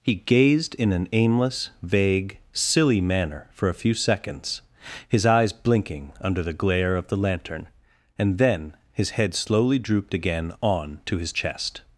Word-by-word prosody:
He 125 - +1
gazed 140 - +4
in 110 -6 +1
an 90 -1 -1
aimless, 120 +3 +2
vague, 95 +1 +1
silly 140 - +4
manner 90 -5 -2
for - - -1
a - - -2
few 115 - 0
seconds, 115 -3 -2 0.5
his - - +2
eyes 115 -3 +5
blinking 105 -12 -1
under 95 -1 -1
the 85 -1 -5
glare 90 +1 +1
of 90 - -4
the 100 - -2
lantern, 95 -3 -3 0.5
and 100 -3 0
then 95 -13 +1 0.2
his - - -2
head - - -1
slowly 120 +5 +2
drooped 105 -4 -2
again 85 -2 -2
on 85 -9 -2
to 105 - -2
his 85 -1 -5
chest. - - -4
100 Hz, 160 wpm, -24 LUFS, 90-115 Hz, 0.5 s, eyes